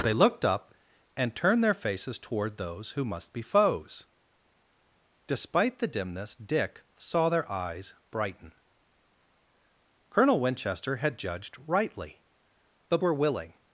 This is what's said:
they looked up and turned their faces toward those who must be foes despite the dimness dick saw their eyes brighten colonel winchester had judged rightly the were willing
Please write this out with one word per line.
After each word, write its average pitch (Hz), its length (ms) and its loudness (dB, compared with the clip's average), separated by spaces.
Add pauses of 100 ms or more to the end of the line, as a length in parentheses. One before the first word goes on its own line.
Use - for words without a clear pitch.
they 110 120 2
looked 196 320 4
up 101 280 0 (440)
and 120 180 0
turned 220 260 2
their 220 120 2
faces 110 440 -4
toward 107 380 -4
those 90 360 -8
who 143 120 -4
must 98 300 -6
be 120 80 -8
foes 160 680 0 (1200)
despite 190 500 0
the 240 80 0
dimness 95 480 -6
dick 113 480 -2 (140)
saw 165 320 0
their 165 220 0
eyes 92 440 -6 (160)
brighten 98 420 -4 (1600)
colonel 233 300 6
winchester 127 560 -2
had 127 200 -2
judged 90 480 -8
rightly 156 600 -4 (640)
the 170 120 2
were 175 140 2
willing 127 400 0 (200)